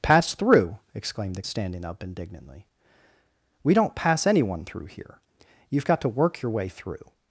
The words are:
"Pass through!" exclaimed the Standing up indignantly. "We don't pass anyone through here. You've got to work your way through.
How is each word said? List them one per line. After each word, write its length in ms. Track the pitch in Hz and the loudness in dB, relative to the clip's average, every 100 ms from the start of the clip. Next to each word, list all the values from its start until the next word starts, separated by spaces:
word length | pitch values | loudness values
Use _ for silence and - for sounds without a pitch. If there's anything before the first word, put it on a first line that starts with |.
"Pass 320 | - 160 - | 6 4 4
through!" 440 | - 214 185 87 104 _ | -2 4 6 4 -8 _
exclaimed 400 | 110 - - 98 | -12 -10 -6 -6
the 60 | 92 | -6
Standing 420 | - - 95 87 87 | -6 -6 -4 -6 -8
up 180 | 85 | -10
indignantly. 600 | 92 92 85 85 62 69 - _ _ _ _ _ _ _ _ _ | -10 -10 -12 -14 -18 -20 -20 _ _ _ _ _ _ _ _ _
"We 100 | 139 | 4
don't 220 | 196 214 - | 4 2 0
pass 320 | 170 160 196 | 0 2 4
anyone 380 | 208 107 87 87 | 4 2 -2 -8
through 220 | - - | -12 -12
here. 320 | - - - _ _ _ _ _ | -14 -18 -20 _ _ _ _ _
You've 160 | 139 - | -2 2
got 160 | 165 | 2
to 80 | 135 | 2
work 320 | 117 170 - | 2 0 0
your 100 | 123 | -4
way 160 | 110 92 | -2 -4
through. 440 | - 95 76 - _ _ | -8 -10 -10 -14 _ _